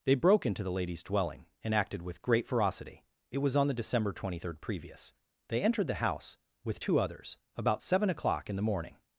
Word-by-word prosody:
They 135 Hz, 0 st, +6 dB
broke 180 Hz, +3 st, +6 dB
into 100 Hz, -2 st, -1 dB
the 95 Hz, -, -3 dB
lady's 90 Hz, -2 st, -2 dB
dwelling, 95 Hz, -5 st, -1 dB, 0.2 s
and 110 Hz, -1 st, 0 dB
acted 100 Hz, -2 st, +1 dB
with 90 Hz, 0 st, -9 dB
great 115 Hz, -2 st, +3 dB
ferocity. 110 Hz, -6 st, 0 dB, 0.2 s
It 130 Hz, -, -4 dB
was 140 Hz, -1 st, +2 dB
on 140 Hz, 0 st, +5 dB
the 140 Hz, -, +1 dB
December 115 Hz, -3 st, +1 dB
twenty 90 Hz, -3 st, -5 dB
third 85 Hz, -2 st, -7 dB
previous; -, -, -4 dB, 0.4 s
they -, -, +1 dB
entered -, -, +3 dB
the -, -, -1 dB
house, -, -, -1 dB, 0.3 s
with -, -, -4 dB
two -, -, +2 dB
others, -, -, -3 dB, 0.2 s
about 105 Hz, -, +1 dB
seven 190 Hz, +2 st, +5 dB
o'clock 180 Hz, -, -1 dB
in 100 Hz, -, -2 dB
the 105 Hz, +3 st, +1 dB
morning. 95 Hz, -6 st, -3 dB
105 Hz, 210 wpm, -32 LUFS, 90-130 Hz, 0.4 s, They